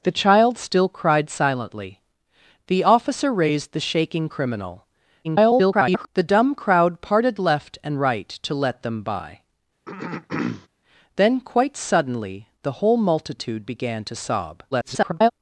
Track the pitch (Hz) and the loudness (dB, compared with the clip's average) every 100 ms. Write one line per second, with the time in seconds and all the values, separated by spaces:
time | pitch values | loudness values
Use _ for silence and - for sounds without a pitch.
0 | 180 - 202 208 233 233 - 185 185 - | -2 0 4 6 4 0 -2 0 0 0
1 | 165 151 151 - 143 127 113 107 95 98 | 0 0 0 -2 -2 -2 -8 -12 -14 -16
2 | _ _ _ _ _ _ _ 185 175 233 | _ _ _ _ _ _ _ 2 4 4
3 | - 262 285 214 156 147 - 156 - 160 | 2 -2 -2 0 0 0 -4 -8 -4 -2
4 | 160 165 160 - 131 110 92 90 _ _ | -2 -4 -6 -4 -4 -4 -8 -12 _ _
5 | _ _ 160 160 220 247 190 202 185 185 | _ _ -2 4 4 6 4 2 2 0
6 | - - 170 202 262 285 - 180 175 170 | -2 -4 2 2 2 -2 2 4 4 0
7 | - 208 247 208 180 147 - - 151 143 | 0 2 2 0 0 0 -4 -12 -6 -2
8 | 139 113 - - - 143 135 - 120 113 | 0 -2 -6 -14 -6 -2 -2 -4 -8 -6
9 | 104 98 76 - _ _ _ _ - 190 | -6 -8 -8 -18 _ _ _ _ -16 -12
10 | 180 175 _ - 123 107 _ _ _ _ | -10 -12 _ -6 -4 -6 _ _ _ _
11 | _ - 208 254 - 240 277 - - 180 | _ 2 2 2 -2 0 0 -4 0 0
12 | 135 120 101 98 - _ 143 131 208 240 | 0 -6 -8 -12 -18 _ -10 -2 0 2
13 | 202 160 - 139 - 110 104 120 120 110 | 2 0 -4 -10 -8 -8 -8 -6 -6 -6
14 | 104 117 - 110 82 78 - 127 - - | -8 -12 -4 -4 -4 -14 -6 -4 -4 -2
15 | 202 165 226 _ | -2 2 0 _